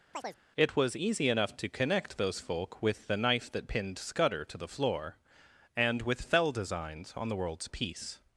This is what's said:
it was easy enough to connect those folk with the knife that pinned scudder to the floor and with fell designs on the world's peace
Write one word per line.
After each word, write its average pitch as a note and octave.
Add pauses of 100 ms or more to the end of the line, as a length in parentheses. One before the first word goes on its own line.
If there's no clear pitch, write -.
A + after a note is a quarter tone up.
(560)
it D#3
was C3
easy E3
enough A2
to G#2+
connect E3+
those F#2+
folk -
with -
the G2+
knife A#2+
that -
pinned G2
scudder A#2+
to -
the E2+
floor F2+ (580)
and A#2
with A#2+
fell E3
designs E2+
on A2+
the G#2+
world's F2
peace - (160)